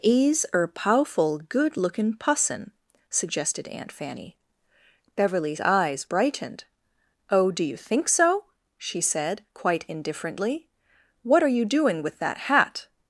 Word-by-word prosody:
"'E's 270 +7 +4
er 175 -1 +2
pow'ful 200 - +1
good 260 - -1
lookin' 215 +5 -1
pusson," 295 +3 0 0.4
suggested - - -1
Aunt - - -12
Fanny. - - -12 0.8
Beverly's 180 -7 0
eyes 160 -8 +1
brightened. 190 - -2 0.6
"Oh, 190 -1 +4
do 175 -2 -2
you 150 - -5
think 245 +9 -1
so?" 355 +4 +5 0.3
she 175 - -6
said, 170 +4 0
quite 175 -4 -1
indifferently. 180 - -6 0.5
"What 300 +8 +5
are 300 - +4
you 240 -3 +1
doing 230 - +1
with 155 - -6
that - - -3 0.2
hat?" - - +3
200 Hz, 130 wpm, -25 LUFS, 170-275 Hz, 0.8 s, so